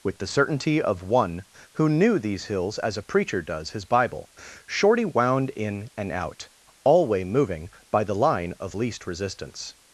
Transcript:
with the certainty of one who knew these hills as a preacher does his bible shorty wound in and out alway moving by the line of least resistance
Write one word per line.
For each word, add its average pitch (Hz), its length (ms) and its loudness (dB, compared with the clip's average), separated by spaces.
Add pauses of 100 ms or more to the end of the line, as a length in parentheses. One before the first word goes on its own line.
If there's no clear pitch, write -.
with 95 140 -2
the 95 80 -6
certainty 151 560 0
of 95 220 -2
one 95 420 0 (280)
who 156 140 2
knew 180 300 4
these 104 280 -4
hills 98 340 -2
as 107 180 -4
a 101 60 -8
preacher 196 400 -2
does 80 260 -8
his 104 160 -10
bible - 440 0 (360)
shorty 226 400 4
wound 131 460 2
in 104 440 -6
and 98 160 -6
out 78 380 -8 (340)
alway 127 400 6
moving 92 460 -2 (220)
by 107 120 2
the 101 120 -2
line 101 440 0
of 92 160 -10
least 110 320 -6
resistance 90 680 -8 (180)